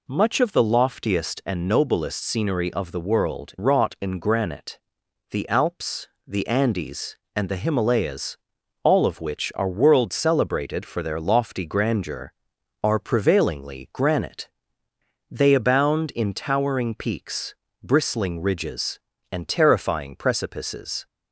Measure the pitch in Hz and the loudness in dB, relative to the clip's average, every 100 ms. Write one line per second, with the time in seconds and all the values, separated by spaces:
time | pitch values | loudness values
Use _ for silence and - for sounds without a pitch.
0 | - 139 226 - 247 139 110 117 131 - | -6 0 0 2 2 4 4 4 2 0
1 | 117 87 - - - 90 90 117 143 98 | 0 0 -2 -8 -6 -2 2 2 4 0
2 | 73 - - 113 104 90 87 92 90 90 | 0 -6 -6 -2 0 0 -2 -2 -4 -6
3 | 87 110 87 67 76 - 113 139 113 - | 0 0 0 -2 -10 -4 2 2 2 -2
4 | 95 92 104 113 98 73 - - _ _ | -4 -2 0 0 0 -4 -12 -20 _ _
5 | _ _ _ 104 - 117 160 _ - - | _ _ _ -6 0 0 0 _ -12 -12
6 | - _ - 101 - 123 135 90 67 71 | -14 _ -6 -4 0 2 2 0 -6 -10
7 | - - _ - 95 92 123 143 113 120 | -12 -16 _ -4 -4 -2 -2 0 2 2
8 | 80 67 - - _ _ _ _ 151 190 | 0 -6 -12 -14 _ _ _ _ 2 4
9 | 113 85 80 73 - - 95 92 143 143 | 2 0 -6 -4 -6 -4 -4 4 6 6
10 | 110 - 160 160 95 82 71 82 - - | 4 0 0 2 0 -2 -2 -6 -6 -6
11 | 80 80 82 117 110 - 82 101 107 113 | -4 -2 2 2 2 -6 -2 0 0 0
12 | 82 67 69 _ _ _ _ _ 107 107 | -2 -8 -10 _ _ _ _ _ 0 0
13 | - 117 104 202 123 73 67 67 65 - | 0 2 4 4 2 -2 -8 -12 -12 -2
14 | 143 151 78 - - _ _ _ _ _ | 0 0 -2 -10 -18 _ _ _ _ _
15 | _ _ _ 117 139 135 113 131 147 156 | _ _ _ 2 4 4 4 2 2 0
16 | 160 - 104 95 - 139 139 131 120 107 | -2 -2 -2 -2 -4 -2 0 -2 -2 -4
17 | 123 80 - - - _ _ _ 98 143 | -4 -6 -8 -10 -10 _ _ _ 0 2
18 | - 117 95 85 92 92 78 62 - - | 2 -2 -2 0 -2 -2 -6 -6 -8 -10
19 | _ _ _ 90 85 - 156 110 - 80 | _ _ _ -8 -6 2 4 4 2 -4
20 | 69 67 131 120 - 80 - - 50 - | -6 -4 -2 -2 -6 -8 -8 -10 -10 -12
21 | - _ _ | -12 _ _